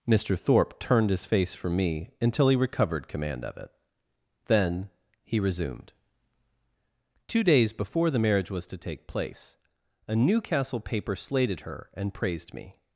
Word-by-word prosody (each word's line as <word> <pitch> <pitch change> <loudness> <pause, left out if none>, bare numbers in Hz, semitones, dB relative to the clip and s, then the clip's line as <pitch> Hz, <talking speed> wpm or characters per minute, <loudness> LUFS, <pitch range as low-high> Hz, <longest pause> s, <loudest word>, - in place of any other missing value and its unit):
Mister 110 -3 +3
Thorpe - - +3
turned 110 -4 +3
his 95 -1 -1
face 95 -4 +1
from 90 -1 -4
me 90 +3 -1
until 120 +3 +3
he 135 - +6
recovered 100 - 0
command 75 -5 -5
of - - -9
it. - - -13 0.7
Then 95 -2 +2 0.3
he 115 - -1
resumed." 90 -10 -3 1.3
Two 230 -1 +2
days 130 - +6
before 110 - 0
the 130 -6 +1
marriage 105 -4 +2
was 90 -2 -5
to 95 - -10
take 85 - -10
place - - -7 0.5
a 110 - -2
Newcastle 135 - +2
paper 105 -2 -4
slated 125 - -1
her - - -12
and 100 +2 -5
praised 85 -4 -4
me. - - -14
105 Hz, 155 wpm, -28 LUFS, 90-125 Hz, 1.3 s, he